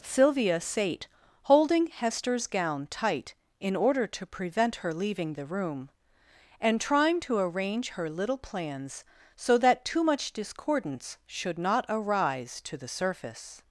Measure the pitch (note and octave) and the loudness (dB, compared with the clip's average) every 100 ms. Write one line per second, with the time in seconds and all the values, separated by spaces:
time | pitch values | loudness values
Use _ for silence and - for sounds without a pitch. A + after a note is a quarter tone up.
0 | - - C#4 C#4 G#3 E3+ - - G3 - | -2 6 6 6 2 0 -2 -2 -2 -2
1 | - _ _ _ - C#4+ D#4 E4+ E4 - | -10 _ _ _ 6 6 8 4 2 0
2 | A3+ - - B3 - G3 E3+ C#3+ C#3+ - | -2 -2 -2 -2 -2 -2 0 -2 -6 -2
3 | A3 D3 - - _ _ G3 F#3+ A3 C4+ | 0 -2 -6 -20 _ _ -2 2 2 2
4 | A3 - F#3 - F3+ A3 A#3 - F3 D#3+ | -2 -6 -12 -8 -4 0 0 0 -6 -2
5 | G#3 G3 D#3+ D3 C#3 F#3+ F3+ C#3 C3+ _ | -4 -2 -4 -6 -6 -4 -4 -6 -10 _
6 | _ _ _ - - - A3+ A3 - C#4+ | _ _ _ -20 -20 -2 0 0 2 4
7 | D#4 F4 - A3 F#3 F3+ F#3+ A3 B3+ - | 4 2 0 0 2 0 -2 -2 -4 -4
8 | E3 D#3+ G#3+ C4 - G3 D#3 C3+ C3+ - | -4 -2 -2 -4 -6 -6 -6 -6 -8 -12
9 | - _ - - - A#3+ B3+ - - E4 | -18 _ -20 -8 2 6 6 4 0 0
10 | D#4+ C#4+ - - G#3 - - D4 D#3 C3+ | 2 2 -2 -8 -10 -8 -2 -2 -2 -8
11 | - - _ - F#3 E3 F3+ A#3 - A3 | -10 -16 _ -8 -6 -2 0 0 0 -4
12 | G#3 G3+ D#3+ C3 A#2+ - - C#3+ B2+ - | 0 2 2 0 -8 -12 -10 -10 -10 -2
13 | F#3 F3+ A#2+ A2 - - _ | -2 -2 -10 -12 -16 -18 _